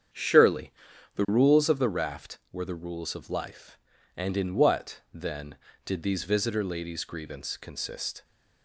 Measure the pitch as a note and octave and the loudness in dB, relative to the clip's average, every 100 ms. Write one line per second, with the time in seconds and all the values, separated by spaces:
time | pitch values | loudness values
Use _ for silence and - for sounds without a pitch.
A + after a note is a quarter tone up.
0 | _ - - D#3 A2+ D2+ - _ - - | _ -10 6 8 8 4 -10 _ -20 -20
1 | - - G2+ A2 C#3 D3+ D3 C3+ B2 E2+ | -10 -2 2 6 6 6 4 0 0 0
2 | D#2 C#2+ - - _ F2+ F2+ E2+ F2 E2+ | -4 -6 -14 -20 _ -8 -6 -6 -8 -8
3 | E2 E2 - F2 - - - - _ _ | -8 -10 -6 -6 -6 -14 -20 -20 _ _
4 | _ - F#2+ F#2+ F#2 G2 C#3+ D#2+ - - | _ -8 -4 -2 -2 4 4 4 -6 -20
5 | _ F2+ E2+ D2 D2 C2+ - _ - F#2 | _ -8 -6 -6 -10 -16 -20 _ -6 -2
6 | G2 F#2 E2+ G#2 A#2 G#2+ F#2+ E2+ E2+ E2 | 0 -2 0 -2 0 -2 -4 -4 -6 -8
7 | - E2 D#2 D2 - - - D2+ - G#1+ | -8 -10 -10 -10 -10 -12 -12 -10 -10 -8
8 | - - _ _ _ _ | -10 -10 _ _ _ _